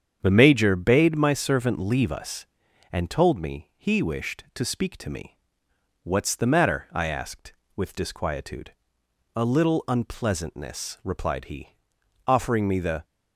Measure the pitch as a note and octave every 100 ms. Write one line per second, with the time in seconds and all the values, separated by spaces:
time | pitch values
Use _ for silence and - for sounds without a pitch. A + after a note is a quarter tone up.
0 | _ _ G2 G2 C#3+ B2+ G#2+ F#2 F2+ C3
1 | E3 D#3 D3 C#3 - C3+ A#2+ - F#2 B2+
2 | G#2 D2 - - - _ _ _ _ F2+
3 | F2 - F3+ A2+ D#2 C#2+ - _ - G#3+
4 | G#2 C#2 - - - - C3 - F#3+ -
5 | - C#2 - _ _ _ _ _ _ _
6 | - F#2+ - - A#2 D#3+ C#3 D2 - F2
7 | E2 C#2+ B1+ - - _ _ - F#2 -
8 | F2 - E2+ C#2+ - - - _ _ _
9 | _ _ _ A2+ A#2 C#3 E3 D#3+ - B2
10 | A2+ - A#2 F#2 E2 - C2+ - - -
11 | F#2+ F2 E2 C2+ - C#2 C#2 _ _ _
12 | _ _ - C3 - A2+ G2+ F#2+ E2+ D#2
13 | - _ _